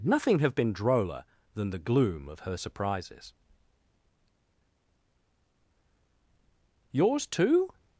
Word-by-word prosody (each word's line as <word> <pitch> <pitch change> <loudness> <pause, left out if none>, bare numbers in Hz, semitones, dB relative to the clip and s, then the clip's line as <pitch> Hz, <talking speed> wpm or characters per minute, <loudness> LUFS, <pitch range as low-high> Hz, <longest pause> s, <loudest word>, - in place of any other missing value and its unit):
Nothing 275 - +3
have 145 -4 +1
been 115 -2 +1
droller 110 -3 0 0.3
than 105 -2 -4
the 95 - -7
gloom 95 - 0
of 75 - -15
her 95 -1 -7
surprises. 100 +1 -7 3.6
"Yours 270 - +2
too?" 360 +3 +3
115 Hz, 90 wpm, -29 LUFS, 95-155 Hz, 3.6 s, Nothing